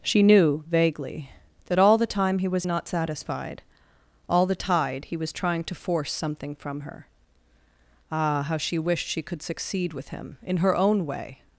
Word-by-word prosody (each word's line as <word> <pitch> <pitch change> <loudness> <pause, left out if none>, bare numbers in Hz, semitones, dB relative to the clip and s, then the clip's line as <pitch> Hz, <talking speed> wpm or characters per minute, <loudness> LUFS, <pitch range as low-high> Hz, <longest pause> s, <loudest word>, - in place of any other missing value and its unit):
She 210 - +4
knew, 170 -8 +7
vaguely, 155 -4 0 0.4
that 180 0 +1
all 205 +3 +8
the 230 0 +1
time 190 -2 0
he 190 - 0
was 185 -1 -1
not 170 -1 -3
satisfied, 165 -3 -5 0.7
all 175 +1 +5
the 190 +1 0
tide 160 -7 -1
he 170 - -6
was 160 -1 -5
trying 175 -2 -1
to 180 - -6
force 170 -4 -3
something 150 -2 -5
from 145 0 -8
her. 145 - -14 1.0
Ah, 155 -2 0
how 160 +2 -2
she 165 +2 -2
wished 170 +1 -1
she 160 - -3
could 155 +2 -8
succeed 175 +1 -4
with 135 -1 -10
him, - - -11
in 185 -1 -2
her 185 +1 +3
own 195 0 +3
way! 140 -2 -8
165 Hz, 180 wpm, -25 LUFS, 150-185 Hz, 1.0 s, all